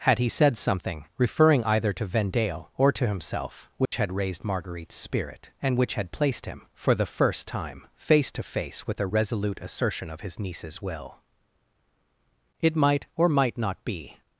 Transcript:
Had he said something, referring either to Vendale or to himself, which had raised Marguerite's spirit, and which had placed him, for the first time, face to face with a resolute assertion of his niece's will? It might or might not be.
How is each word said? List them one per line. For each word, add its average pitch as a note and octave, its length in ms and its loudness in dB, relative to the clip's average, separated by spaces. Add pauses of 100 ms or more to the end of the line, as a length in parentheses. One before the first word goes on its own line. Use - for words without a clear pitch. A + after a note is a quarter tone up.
Had B2+ 100 4
he B2 120 2
said C#3 280 4
something, F2+ 480 -2 (140)
referring C#3+ 480 6
either G#2+ 260 2
to G2+ 140 -4
Vendale G2 720 -2
or C3+ 120 6
to C3 160 0
himself, F2+ 680 -4
which - 220 0
had F#2+ 180 0
raised F#2+ 300 -2
Marguerite's F2 500 -4
spirit, - 560 -4 (100)
and C3 160 0
which B2 180 2
had G2 180 -4
placed - 320 0
him, - 280 -10
for - 220 2
the G2 100 2
first - 400 0
time, D2 400 -8 (100)
face - 360 2
to - 120 -6
face - 440 -6
with A2+ 140 -4
a G2 60 0
resolute G#2 540 0
assertion F#2 480 -4
of D#2+ 120 -10
his - 180 -8
niece's F2+ 460 -6
will? D#2 380 -8 (1400)
It D#3+ 160 2
might C#3+ 400 2
or E3+ 140 2
might C#3 280 2
not G2+ 280 -2
be. E2 320 -8 (220)